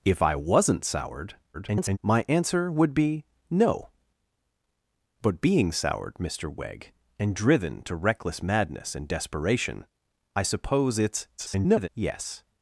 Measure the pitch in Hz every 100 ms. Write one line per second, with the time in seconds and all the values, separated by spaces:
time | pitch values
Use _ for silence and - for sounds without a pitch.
0 | 98 90 78 73 76 127 - 92 - 76
1 | - - 95 - _ - 104 107 98 98
2 | 104 113 - 160 165 175 175 156 160 139
3 | 151 156 - _ _ 170 226 - - _
4 | _ _ _ _ _ _ _ _ _ _
5 | _ _ 110 85 175 190 90 - 73 50
6 | 50 - 80 - 78 71 52 50 - _
7 | _ - 104 98 110 156 85 53 - 85
8 | 98 113 - - 87 107 87 55 - -
9 | 73 80 - 78 80 120 - 53 - _
10 | _ _ _ 101 95 107 - 139 131 110
11 | 107 - - - - 98 98 202 92 -
12 | 92 - - - _ _